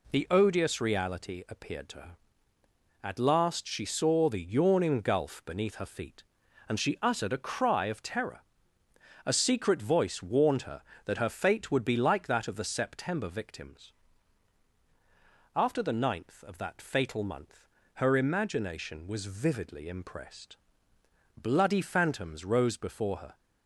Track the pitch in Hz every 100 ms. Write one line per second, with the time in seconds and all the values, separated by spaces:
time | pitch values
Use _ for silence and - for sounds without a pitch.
0 | - 139 - 180 202 175 160 - 113 101
1 | 92 90 - 90 - - - 78 69 71
2 | 87 87 _ _ _ _ _ _ _ _
3 | 101 98 123 165 170 - - - 104 -
4 | 160 160 156 107 85 117 180 190 170 131
5 | 98 98 71 - - 87 110 - 98 -
6 | 76 - _ _ _ - - 110 - -
7 | 233 240 95 131 - - 254 135 98 110
8 | - 240 262 - _ _ _ _ _ _
9 | - - - 131 - 247 - 160 107 165
10 | 101 - 87 123 151 135 - 71 - -
11 | - 104 113 - 185 214 - 135 110 120
12 | 135 202 - 120 110 104 104 - 110 -
13 | - 175 92 95 - - 69 69 - _
14 | _ _ _ _ _ _ _ _ _ _
15 | _ _ _ _ _ 156 240 - 185 113
16 | 131 87 - - 78 95 92 - - 135
17 | 131 110 101 71 - - _ _ _ -
18 | 131 135 135 180 214 135 98 82 - 78
19 | 85 110 98 98 151 120 85 76 78 90
20 | 85 73 - - - - _ _ _ _
21 | _ _ _ - 110 147 190 196 - 185
22 | 165 135 82 78 92 120 123 104 95 -
23 | 104 92 - - _ _